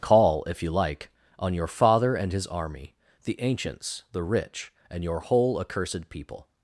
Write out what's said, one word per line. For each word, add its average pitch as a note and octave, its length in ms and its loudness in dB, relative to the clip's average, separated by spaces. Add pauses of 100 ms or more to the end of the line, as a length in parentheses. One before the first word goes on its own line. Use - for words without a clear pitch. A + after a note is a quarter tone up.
Call, G2 440 6
if - 180 -6
you E2 80 -4
like, D#2+ 400 -2 (280)
on F#2 140 -2
your E2+ 140 -2
father A#2 480 4
and F#2 180 -2
his G2 140 -2
army, D#2+ 480 -8 (280)
the - 160 -4
Ancients, - 720 -6
the F2 120 -4
rich, - 480 -4 (180)
and F2 140 -6
your E2 160 -2
whole B2 400 2
accursed F#2 500 -6
people! - 380 -14 (160)